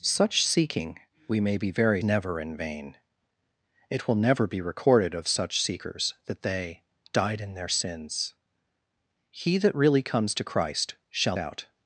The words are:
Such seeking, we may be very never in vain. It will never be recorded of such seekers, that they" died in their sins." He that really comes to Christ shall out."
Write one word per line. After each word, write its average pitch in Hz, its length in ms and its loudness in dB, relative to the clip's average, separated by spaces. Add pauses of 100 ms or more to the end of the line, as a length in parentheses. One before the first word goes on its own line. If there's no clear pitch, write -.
Such - 400 2
seeking, 90 560 0 (280)
we 110 120 2
may 101 180 2
be 101 120 -2
very 104 340 2
never 98 360 0
in 80 160 -8
vain. 76 400 -8 (920)
It - 180 -4
will 117 80 2
never 113 320 4
be 92 140 -4
recorded 90 520 4
of 82 140 -6
such - 340 -2
seekers, - 520 -6 (120)
that - 160 -8
they" 92 420 -6 (280)
died 104 300 0
in 98 120 -10
their 90 140 -8
sins." - 640 -6 (960)
He 185 280 0
that 196 180 4
really 139 260 6
comes 110 340 0
to 120 100 -2
Christ - 500 -2 (140)
shall - 280 0
out." 78 300 -8 (180)